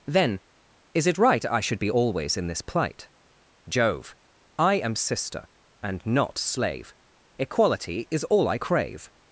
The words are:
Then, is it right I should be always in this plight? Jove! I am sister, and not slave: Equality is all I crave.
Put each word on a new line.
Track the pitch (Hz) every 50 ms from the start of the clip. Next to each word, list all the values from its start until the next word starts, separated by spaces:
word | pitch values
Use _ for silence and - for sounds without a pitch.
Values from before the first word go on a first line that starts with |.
| _
Then, | - 143 190 175 123 101 95 _ _ _ _ _ _ _ _ _ _ _
is | 165 147
it | 180 160
right | 175 220 262 151 113 -
I | - 117 113
should | 104 - 117 98
be | 104 101
always | 107 120 120 120 92 85 73 73 -
in | 98 87
this | 85 85 -
plight? | - - - 175 139 80 - - - - _ _ _ _ _ _ _ _ _ _ _
Jove! | - - 127 117 110 85 67 62 - - _ _ _ _ _ _ _ _
I | - 160 185 202
am | 185 - 113 113
sister, | - - - 120 - - - - - - _ _ _ _ _ _ _
and | - 101 95 90 -
not | 110 117 139 117 - -
slave: | - - - - 127 117 92 71 62 - - - _ _ _ _ _ _ _ _
Equality | - 135 - - - 220 175 113 - - - 85 104 120 _
is | 160 151 -
all | - 214 202 151
I | - 98
crave. | 131 - - 180 147 90 - - - - - _ _ _ _